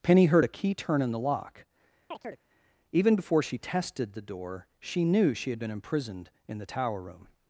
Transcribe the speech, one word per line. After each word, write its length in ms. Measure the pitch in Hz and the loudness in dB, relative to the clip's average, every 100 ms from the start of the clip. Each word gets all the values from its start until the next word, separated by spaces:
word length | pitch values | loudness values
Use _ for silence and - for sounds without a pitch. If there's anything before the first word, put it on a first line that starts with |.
Penny 240 | - 185 175 | 8 8 8
heard 180 | 165 | 6
a 60 | 127 | 4
key 260 | - 196 | -2 -4
turn 260 | 196 - 147 | -4 -2 0
in 100 | 127 | 0
the 80 | 113 | -2
lock. 460 | 131 127 - - - _ _ _ _ 320 233 151 _ _ _ _ _ | -2 -4 -6 -20 -20 _ _ _ _ -14 -14 -16 _ _ _ _ _
Even 240 | 160 208 214 | 2 4 2
before 260 | - 160 | 2 0
she 160 | - 120 | 0 -8
tested 560 | - 180 - - 110 | -4 -4 -4 -6 -8
the 80 | 101 | -8
door 460 | 101 92 90 92 - _ | -12 -10 -10 -12 -14 _
she 260 | - 180 170 | -6 0 2
knew 280 | 202 180 | 4 2
she 180 | 113 135 | 0 -6
had 100 | 113 | -6
been 120 | 113 | -6
imprisoned 600 | 107 - 151 117 92 87 _ - | -8 -4 -4 -4 -12 -14 _ -12
in 100 | 107 | -10
the 80 | |
tower 340 | 101 131 123 101 | -8 -4 -4 -4
room. 280 | 90 87 90 _ | -10 -16 -20 _